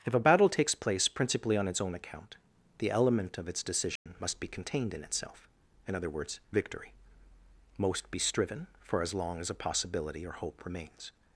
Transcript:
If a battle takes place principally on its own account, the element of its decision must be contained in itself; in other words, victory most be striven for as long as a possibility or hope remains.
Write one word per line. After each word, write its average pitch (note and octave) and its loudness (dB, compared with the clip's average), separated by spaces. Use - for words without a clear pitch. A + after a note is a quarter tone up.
If A#2+ 0
a B2+ 6
battle F3 8
takes - 2
place F#2+ 0
principally A#2 2
on G2 2
its F#2 -2
own F#2 -2
account, - -12
the G#2 0
element A2+ 4
of F2 -8
its - -6
decision - -4
must - -4
be F2+ -6
contained A2+ -4
in D2+ -8
itself; - -6
in F#2+ -2
other F2 -2
words, D2+ -6
victory - 0
most F#2+ -2
be F2 -6
striven A2 -2
for F#2 0
as F2 -4
long F2 -2
as E2+ -6
a E2 -4
possibility D#2+ -4
or F2 -10
hope - -10
remains. F2 -12